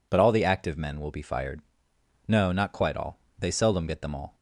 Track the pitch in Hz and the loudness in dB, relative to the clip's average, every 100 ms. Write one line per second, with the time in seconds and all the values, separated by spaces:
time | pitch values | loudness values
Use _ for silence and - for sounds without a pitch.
0 | _ 92 107 110 90 95 87 78 73 73 | _ 4 6 6 2 0 -2 -6 -6 -6
1 | 73 78 - 62 67 78 _ _ _ _ | -8 -8 -6 -6 -6 -10 _ _ _ _
2 | _ _ - 107 92 92 101 - 80 - | _ _ 0 2 4 2 -2 0 -2 -2
3 | 76 - _ - 87 - 110 90 82 78 | -8 -10 _ -6 -4 2 2 2 -2 -6
4 | 73 69 80 _ | -6 -8 -10 _